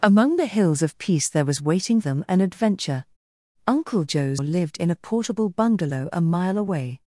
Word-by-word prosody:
Among 220 - +6
the 345 -4 +2
hills 190 -9 +2
of 160 -2 -1
peace 165 -8 +1
there 150 -2 +1
was 145 0 -1
waiting 185 +9 +2
them 145 -4 -3
an 185 0 +4
adventure. 185 - 0 0.6
Uncle 245 - +1
Joe's 140 -2 -1
lived 160 +2 -2
in 170 - 0
a 170 - 0
portable 220 +2 -2
bungalow 175 -10 0
a 175 - -3
mile 175 +4 +1
away. 145 -11 -4
175 Hz, 175 wpm, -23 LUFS, 150-210 Hz, 0.6 s, Among